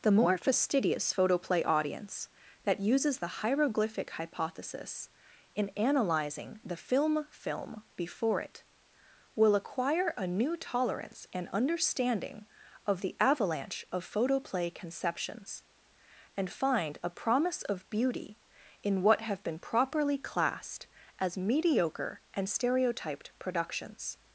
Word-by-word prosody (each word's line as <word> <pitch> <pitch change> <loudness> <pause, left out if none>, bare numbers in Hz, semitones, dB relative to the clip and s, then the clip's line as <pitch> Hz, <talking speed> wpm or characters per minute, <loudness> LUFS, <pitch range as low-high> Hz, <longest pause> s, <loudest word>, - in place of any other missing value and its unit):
The 215 - +6
more 200 -3 +6
fastidious 265 +4 +3
photoplay 180 -2 +3
audience 155 +6 -1 0.3
that - - +2
uses 265 +7 +3
the 170 - -5
hieroglyphic 225 -4 +1
hypothesis 165 +1 -5 0.5
in 205 -1 0
analyzing 210 - 0
the 175 - -6
film 300 - +1
film 215 - -7
before 185 +6 0
it, - - -14 0.7
will 215 -2 +7
acquire 275 - +1
a 190 - -1
new 220 - +1
tolerance 255 -7 -3
and 180 -1 -5
understanding 250 - +1 0.4
of 200 -3 +1
the 190 - -4
avalanche 200 - +2
of 180 -1 -3
photoplay 220 -7 0
conceptions, 170 +5 -5 0.7
and 190 -2 -2
find 225 - 0
a 175 - -1
promise 260 - +1
of 190 -2 -4
beauty 230 -1 -2 0.4
in 195 -2 +1
what 220 +2 +6
have 200 -4 -3
been 160 -4 -4
properly 280 - +1
classed - - -2 0.3
as 185 0 -1
mediocre 235 - +1
and 195 0 -1
stereotyped 245 - 0
productions. 170 -2 -4
210 Hz, 115 wpm, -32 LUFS, 180-255 Hz, 0.7 s, will